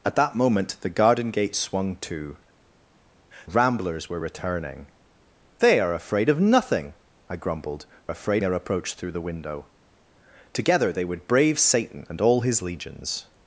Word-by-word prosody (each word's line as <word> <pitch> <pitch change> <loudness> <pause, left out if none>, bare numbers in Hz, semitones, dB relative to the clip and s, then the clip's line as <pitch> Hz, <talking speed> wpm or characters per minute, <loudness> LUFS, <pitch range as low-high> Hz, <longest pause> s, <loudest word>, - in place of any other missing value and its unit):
At - - -2
that - - +3
moment 110 -7 +1
the 95 - -4
garden 115 +5 +4
gate 105 -2 -2
swung 95 -2 -2
to; 75 -5 -9 1.1
ramblers 115 - 0
were 85 - -6
returning. 85 0 -7 0.7
"They - - +6
are 85 - 0
afraid 100 - -1
of 150 +1 +4
nothing," 200 - +3 0.3
I - - -7
grumbled, 75 -2 -7 0.2
afraid 105 -1 -1
their 95 -2 0
approach 90 - -4
through 90 -1 -8
the 85 0 -7
window. 75 -3 -9 0.9
"Together - - +2
they 90 - -3
would 90 0 -8
brave 145 +5 +4
Satan 115 -5 +3
and 80 - -10
all 120 +1 +4
his 120 -2 +2
legions." 90 -4 -7
95 Hz, 145 wpm, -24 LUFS, 85-115 Hz, 1.1 s, They